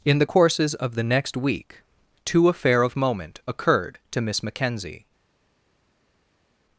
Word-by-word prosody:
In 145 -1 +4
the 150 - +4
courses 165 -1 +3
of 125 -4 -5
the 115 - -2
next 130 +3 0
week 135 +1 -4 0.4
two 170 0 +4
affair 130 -9 +3
of 125 -1 -1
moment 125 - -3
occurred - - 0
to - - -2
Miss 110 -2 -2
Mackenzie. 110 -2 -6
130 Hz, 135 wpm, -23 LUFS, 120-150 Hz, 0.4 s, In